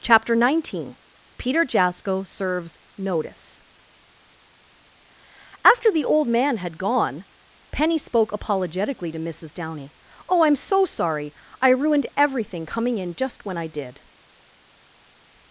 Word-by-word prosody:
CHAPTER 230 0 +5
nineteen 265 +8 0 0.4
PETER 285 +7 +1
JASKO 190 - 0
SERVES 180 -3 -2 0.2
NOTICE 190 -5 -4 2.0
After 465 -2 +7
the 315 -5 0
old 305 -2 +2
man 240 +2 +1
had 175 -4 -8
gone, 235 +7 -1 0.5
Penny 320 +2 +1
spoke 230 -5 +1
apologetically 190 - -3
to 160 - -8
Missus 160 -1 -2
Downey. 160 -4 -9 0.3
"Oh, 355 -3 +4
I'm 300 -2 +5
so 390 +7 +6
sorry! 150 - -1 0.3
I 260 - +6
ruined 285 +3 +2
everything, 235 - 0
coming 230 +7 -2
in 180 -3 -6
just 260 +6 -5
when 185 -4 -5
I 165 - -5
did." 145 -5 -10
210 Hz, 120 wpm, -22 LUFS, 170-270 Hz, 2.0 s, After